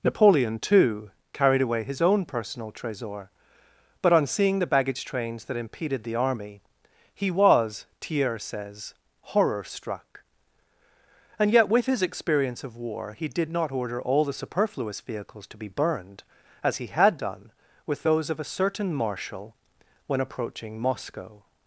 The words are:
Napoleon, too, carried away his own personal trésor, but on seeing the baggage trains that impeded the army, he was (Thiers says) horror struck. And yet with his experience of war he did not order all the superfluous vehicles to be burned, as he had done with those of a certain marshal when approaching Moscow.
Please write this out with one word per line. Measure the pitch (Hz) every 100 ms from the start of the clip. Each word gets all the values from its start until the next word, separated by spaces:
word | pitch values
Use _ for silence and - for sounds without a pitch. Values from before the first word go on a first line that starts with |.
Napoleon, | 123 - 208 160 117 113
too, | - 202 135 107 107 _ _
carried | - 139 131
away | 127 117
his | 110 135
own | 170 202
personal | 180 123 107 127 110
trésor, | - 117 104 110 101 95 _ _ _ _ _ _ _
but | 180
on | 165
seeing | 139 - 196 190
the | 160
baggage | 139 131 127
trains | - 131 117 117
that | - 120
impeded | 117 - 156 131
the | 113
army, | 113 131 120 104 101 _ _ _ _ _
he | _ 196
was | 175 202 135 113 110 - _
(Thiers | - 151 135 113
says) | - 107 101 104 - _ _ _
horror | - 208 165 104
struck. | 95 - - 95 _ - _ _ _ _ _ _ _ _ _ _ _ -
And | 208
yet | 233 214
with | 240
his | 247 247
experience | 180 - - 151 135 120
of | 127 117
war | 120 101 101 107
he | 156
did | 170 160
not | 170 156
order | 135 123 120
all | 127 143
the | 143
superfluous | - - 175 214 - 110 101
vehicles | - 107 101 107 -
to | 107
be | 107
burned, | 92 160 127 92 98 _ _ _ _
as | 139 -
he | 117
had | 151 202 160
done | 104 95 98 _ _ _ -
with | 143
those | 160 156 151
of | 151
a | 151
certain | - 190 190 196
marshal | 147 110 95 - 98 107 _ _ _ _ _ -
when | 135
approaching | 131 - 117 - 110 110
Moscow. | 127 127 - - 95 104 _ _